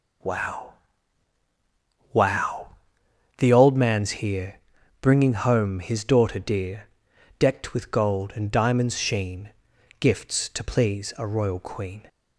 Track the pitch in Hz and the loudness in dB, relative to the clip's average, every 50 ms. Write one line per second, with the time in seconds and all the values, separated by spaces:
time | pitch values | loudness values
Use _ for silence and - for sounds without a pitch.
0 | _ _ _ _ _ 95 90 90 - - - - - - - _ _ _ _ _ | _ _ _ _ _ -6 -6 -4 -6 -8 -8 -12 -14 -18 -20 _ _ _ _ _
1 | _ _ _ _ _ _ _ _ _ _ _ _ _ _ _ _ _ _ _ _ | _ _ _ _ _ _ _ _ _ _ _ _ _ _ _ _ _ _ _ _
2 | _ _ - 113 98 95 95 - - - - - - - - _ _ _ _ _ | _ _ 2 2 2 2 2 -2 -4 -4 -6 -10 -14 -16 -20 _ _ _ _ _
3 | _ _ _ _ _ _ _ - 131 123 120 120 131 143 135 131 127 113 110 107 | _ _ _ _ _ _ _ 0 4 6 8 8 8 6 6 2 0 2 0 0
4 | 104 - - - 113 104 98 92 92 95 - _ _ _ _ _ _ _ _ _ | -2 -4 -6 -6 -4 -4 -4 -4 -6 -8 -14 _ _ _ _ _ _ _ _ _
5 | - 131 135 139 139 131 120 98 - 123 123 113 107 98 95 92 87 - 117 107 | 2 4 4 6 4 4 2 0 2 2 2 2 2 0 -4 -6 -4 -6 -6 -6
6 | - - 139 123 113 107 - 98 92 - 107 98 92 92 95 104 - _ _ _ | 0 2 4 4 4 2 0 -6 -4 -4 -4 -4 -4 -6 -10 -14 -16 _ _ _
7 | _ _ _ _ _ _ _ _ 139 135 135 - - - - 120 - - - 117 | _ _ _ _ _ _ _ _ 2 2 2 -2 -14 -6 -6 -6 -6 -2 -2 0
8 | 107 104 101 95 98 98 - 110 107 104 - 135 113 120 123 123 123 120 113 - | 0 0 0 -2 -4 -6 -6 -6 -6 0 0 2 2 2 2 2 0 -2 -2 -4
9 | - - 117 101 95 90 90 90 101 104 _ _ _ _ _ _ _ _ - _ | -4 -2 -2 -4 -4 -6 -8 -12 -14 -16 _ _ _ _ _ _ _ _ -10 _
10 | - 127 101 - - - - - - - _ - - - - 143 120 104 101 101 | 2 2 2 2 -6 -8 -6 -6 -6 -6 _ -10 -8 -2 0 0 0 0 0 -4
11 | 98 - - - 117 101 104 110 104 98 92 90 - - - - 101 92 95 107 | -8 -12 -10 -8 -6 -4 -2 -2 -2 -2 -4 -6 -8 -12 -10 -10 -10 -10 -10 -16
12 | - - _ _ _ _ _ | -20 -20 _ _ _ _ _